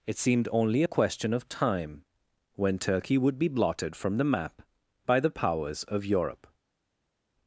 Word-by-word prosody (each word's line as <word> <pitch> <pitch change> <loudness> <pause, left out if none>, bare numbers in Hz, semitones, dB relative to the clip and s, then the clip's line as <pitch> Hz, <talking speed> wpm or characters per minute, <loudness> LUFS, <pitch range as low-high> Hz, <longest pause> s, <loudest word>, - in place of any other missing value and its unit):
It 110 - -4
seemed 120 -2 +3
only 115 +5 +3
a 170 - +4
question 115 -8 0
of 125 0 -3
time 75 -6 -2 0.5
when 95 -1 0
Turkey 95 +8 +1
would 135 0 +2
be 170 - +2
blotted 120 -7 -1
from 100 +2 -3
the 140 - +2
map 140 -3 -2 0.4
by 125 +1 +5
the 160 +3 +2
powers 80 - -2
of 100 -1 -4
Europe. 100 0 -1
110 Hz, 160 wpm, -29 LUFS, 95-130 Hz, 0.5 s, by